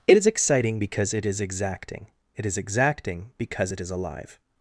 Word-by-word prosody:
It - - +12
is 215 - +3
exciting 125 - +4
because 100 -1 -1
it 110 -1 -2
is 100 0 -1
exacting; 95 -1 -5 0.3
it - - -5
is 100 - -1
exacting 105 -2 -1
because 95 -5 -3
it 95 - -7
is 90 - -7
alive. 90 -1 -8
100 Hz, 180 wpm, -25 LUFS, 95-115 Hz, 0.3 s, It